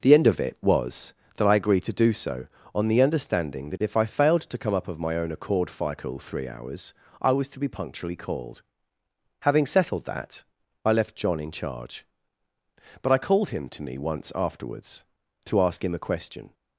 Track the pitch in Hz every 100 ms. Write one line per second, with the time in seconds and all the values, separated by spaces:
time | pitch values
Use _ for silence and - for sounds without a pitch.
0 | 131 151 135 82 65 - 98 80 62 -
1 | - _ _ - 104 107 104 95 - 107
2 | 117 107 - 64 64 _ - - 110 113
3 | 139 160 - 95 76 67 73 90 104 113
4 | 110 - 147 170 - - 110 98 - 80
5 | 82 82 85 80 - 98 87 - 78 73
6 | 65 67 - 76 64 57 62 73 - _
7 | _ - - 135 135 131 139 - 78 -
8 | 87 87 - 73 60 57 _ _ _ _
9 | _ _ _ _ 147 147 143 190 175 87
10 | - - - - _ _ _ _ 110 113
11 | 110 - 101 80 76 76 80 60 60 -
12 | _ _ _ _ _ _ _ _ - -
13 | 120 131 - 196 214 82 67 - 71 65
14 | 73 78 - 82 87 - 62 55 - -
15 | _ _ _ _ - 107 90 - 90 85
16 | - 87 - - 50 _ _